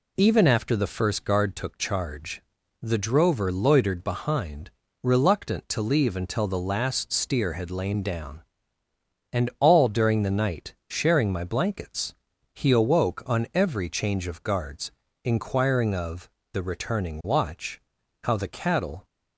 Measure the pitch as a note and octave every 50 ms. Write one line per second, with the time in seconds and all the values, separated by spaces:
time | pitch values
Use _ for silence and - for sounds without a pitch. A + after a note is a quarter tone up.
0 | _ _ _ - G3 G#3+ A3 A#3 F#3 C#3+ A#2+ A2 - - B2 G2+ G2+ - - -
1 | A2+ G#2+ G2 - _ - G2+ G#2 G#2 G#2 F#2+ - - E2+ _ _ - - G2+ F#2+
2 | F2 D#2 D2+ D#2 D#2+ - - - _ _ _ _ _ _ _ _ - A2 A#2 A2
3 | G#2+ A2 A#2+ D3 E3+ F3+ D#3 A2 G2+ F#2 F#2 F#2 G#2 C3+ D3+ C#3 G2+ G2+ F#2 F2
4 | - G2+ F2+ - - - D3+ C#3 G2 D#2+ D2 D2 E2+ - _ _ _ _ _ _
5 | - B2+ B2+ B2+ C3+ F3 G#3 - - - G#2+ E2 - _ - A#2 G#2 A2 C#3 D#3
6 | C#3+ A#2 F2+ F#2 F#2 - - A#2 G#2+ F#2+ F#2+ F#2 F2+ F#2+ G2 G#2+ B2 C3 B2 -
7 | - _ - - - - C#3+ B2 G#2 F2 D#2+ E2+ F2+ D#2+ F2+ F#2 F#2+ G2 G2+ G#2+
8 | F#2 G2 F2 E2 D2+ C#2 C#2+ D#2+ - _ _ _ _ _ _ _ _ _ _ _
9 | _ _ _ _ _ _ - B2 B2 A#2 _ _ C#3 D3+ F3+ E3+ C3+ A2+ G2+ A2+
10 | A2 A2 A2 A2 G#2 G2 G2 G2+ G#2+ G2+ E2 - _ - - _ _ _ - -
11 | - D#3+ E3+ D3+ A2+ G2+ F#2 E2+ F#2 F#2 A2 B2+ E3 G#3 G3 - - _ - -
12 | - - - _ _ _ _ _ _ _ _ - - C#3 B2+ A#2 A2 A#2 D#3+ F3
13 | A#2 F#2 - - - - A#2+ A2+ A#2 - - F3 G3 F#3+ C3 - F2+ E2 - -
14 | - G#2 G2+ F#2+ F2 F2 E2 - _ - G2+ F#2 D#2 - C#2 - - - _ _
15 | _ _ _ _ _ B2 A#2 A2 - - - C3 C3 C3+ C3 B2+ A#2 G#2+ G2 F2+
16 | E2+ E2 E2 F2 - _ _ _ _ _ - G2+ F2 F2+ F2 _ - - A#2 G#2+
17 | F#2 E2+ D#2 D2+ - F#2 B2+ D3+ A2+ D2+ E2 _ - - - _ _ _ _ _
18 | _ _ _ _ - - A#2 G#2 G2 F#2 - - - F3 F3 C#3 F#2 D2 D2 F#2
19 | _ _ _ _ _ _ _